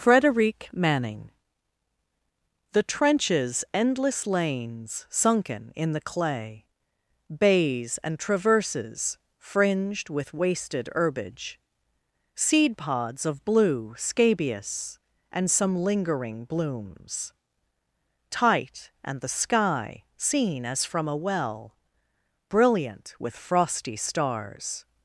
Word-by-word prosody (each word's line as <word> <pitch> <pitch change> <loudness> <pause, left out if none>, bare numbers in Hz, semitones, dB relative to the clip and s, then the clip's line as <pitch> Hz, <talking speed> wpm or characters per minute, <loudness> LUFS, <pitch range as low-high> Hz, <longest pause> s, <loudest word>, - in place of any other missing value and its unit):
Frederic 240 -3 +6
Manning 135 - 0 1.4
THE 210 - +5
TRENCHES 200 - +2
ENDLESS 260 +6 +1
lanes 125 - -3
sunken 180 - +1
in 160 +1 -2
the 155 0 -3
clay, 115 -13 -5 0.6
Bays, 150 - +3
and 160 0 -4
traverses, 210 +4 +1 0.2
fringed 200 0 0
with 145 -2 -5
wasted 175 -6 -2
herbage, 165 - -3 0.7
Seed 305 -7 +4
pods 135 -3 -4
of 150 -3 -4
blue 160 - +2
scabious, 165 - 0 0.3
and 180 -1 +1
some 190 -2 +4
lingering 160 - -2
blooms; 125 - -6 1.0
tight - - +1
And 135 -1 -8
the - - -5
sky, 210 - 0
seen 200 - 0
as 130 +2 0
from 165 -3 -2
a 145 - -3
well, 130 - -4 0.7
Brilliant 200 - +2
with 120 - -7
frosty 175 -8 0
stars. 110 -3 -4
160 Hz, 95 wpm, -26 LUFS, 125-205 Hz, 1.4 s, Frederic